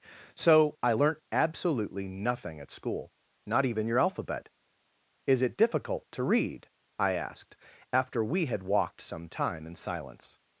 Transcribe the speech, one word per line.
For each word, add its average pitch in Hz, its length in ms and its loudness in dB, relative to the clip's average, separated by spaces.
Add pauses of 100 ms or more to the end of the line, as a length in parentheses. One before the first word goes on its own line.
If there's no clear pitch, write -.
(340)
So 156 460 6
I 120 120 4
learnt 147 260 4 (120)
absolutely 117 760 0
nothing 95 520 -4
at 71 120 -12
school, 92 420 -6 (320)
not 120 220 2
even 110 200 0
your 117 120 2
alphabet. 117 500 -2 (760)
"Is 127 160 4
it 117 140 -2
difficult 151 560 0
to 127 100 -6
read?" 135 440 -2 (300)
I 98 140 2
asked, 78 440 -6 (380)
after 127 320 0
we 151 220 -2
had 110 160 -2
walked 95 380 0
some 85 280 -8
time 85 380 -4
in 85 80 -10
silence. 76 640 -8 (200)